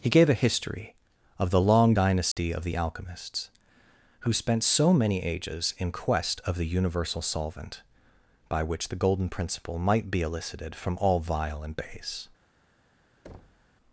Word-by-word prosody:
He 120 - 0
gave 165 +2 +8
a 125 -1 +2
history 120 - -2 0.4
of 95 -2 -1
the 90 - +5
long 110 +4 +7
dynasty 95 -4 +2
of 85 0 -5
the 85 -2 -4
alchemists, 90 +2 -6 0.7
who 115 - 0
spent 115 0 +1
so 155 +8 +6
many 105 - +3
ages 85 -1 -3
in 90 -2 -3
quest - - -1
of 90 0 -4
the 85 - -2
universal 85 -1 -2
solvent 80 -1 -5 0.7
by 80 -1 -1
which 80 +1 -4
the 90 - -8
golden 95 -1 +2
principle 85 -1 -6
might 100 +3 +1
be 95 -2 -1
elicited 80 0 -6
from 90 -2 -5
all 95 -3 +3
vile 75 -2 -4
and 80 +1 -10
base. - - -8
90 Hz, 150 wpm, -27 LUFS, 85-100 Hz, 0.7 s, gave